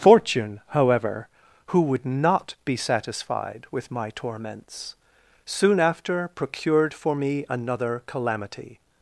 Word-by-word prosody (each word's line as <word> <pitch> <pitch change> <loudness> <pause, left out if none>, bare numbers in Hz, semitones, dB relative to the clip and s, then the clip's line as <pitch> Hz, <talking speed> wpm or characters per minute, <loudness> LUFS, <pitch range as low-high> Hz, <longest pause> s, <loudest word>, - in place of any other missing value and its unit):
Fortune, 125 - +7
however, 125 -6 +2 0.4
who 180 - +4
would 135 -4 -1
not 160 +8 +2
be 135 - 0
satisfied 115 - -3
with - - -7
my 115 -3 -5
torments, 110 -3 -9 0.5
soon 195 -2 +4
after 175 +2 +1
procured 155 +1 +1
for 155 -2 -1
me 140 +1 -2
another 120 -1 -3
calamity. 110 -6 -5
135 Hz, 115 wpm, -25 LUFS, 120-160 Hz, 0.5 s, Fortune